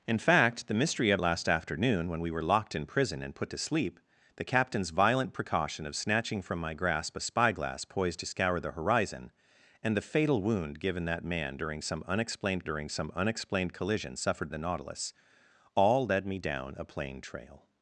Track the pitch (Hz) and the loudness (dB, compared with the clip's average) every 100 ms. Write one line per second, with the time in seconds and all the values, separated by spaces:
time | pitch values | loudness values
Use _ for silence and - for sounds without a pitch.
0 | - 113 - 170 117 117 - 107 160 - | 0 2 6 6 6 2 -2 2 2 4
1 | 113 98 87 82 - 82 - 76 127 95 | 4 6 4 2 2 2 0 0 2 2
2 | 85 82 85 80 80 104 107 82 73 - | 0 -2 -2 -2 2 2 2 -6 -2 0
3 | 123 76 69 - 110 - - 156 98 - | 0 -2 -8 -6 -8 -6 -2 -2 -2 -6
4 | _ _ _ - - 127 127 110 87 82 | _ _ _ -12 0 2 2 -2 0 4
5 | 101 131 127 - 110 90 78 - 76 73 | 4 4 0 -6 -2 0 0 -4 -8 -4
6 | - 107 - 107 92 90 80 78 90 78 | 0 0 0 -6 -4 -4 -4 -2 0 0
7 | 80 80 - 113 117 87 69 65 - - | -4 -8 -4 2 2 2 -4 -6 -6 0
8 | 90 80 - - 92 87 76 82 82 117 | 0 -2 -8 -2 0 0 -4 -4 0 2
9 | 95 65 64 _ _ _ _ _ 113 101 | 0 -4 -14 _ _ _ _ _ 0 0
10 | - 156 151 123 98 107 76 78 95 87 | 2 0 4 2 2 0 -2 -4 -2 -2
11 | 82 85 85 85 71 71 78 78 - 80 | -2 -2 -2 -2 -2 -4 -6 -6 -6 -6
12 | - 98 113 - 101 92 78 76 76 - | -2 -2 -2 -4 -2 -2 -2 -6 -4 -6
13 | 78 82 101 110 - 98 90 - 90 107 | -6 -2 -2 -2 -2 -2 -2 -4 -2 -2
14 | 69 64 - 90 80 78 85 85 82 82 | -4 -4 -4 -2 -4 -4 -4 -4 -6 -10
15 | - _ _ _ _ _ _ - 98 131 | -10 _ _ _ _ _ _ 4 6 6
16 | 120 98 98 95 85 69 65 87 80 - | 2 0 0 -4 -2 -4 -6 -10 -10 -8
17 | 69 67 - 67 60 71 _ _ | -8 -8 -12 -14 -14 -20 _ _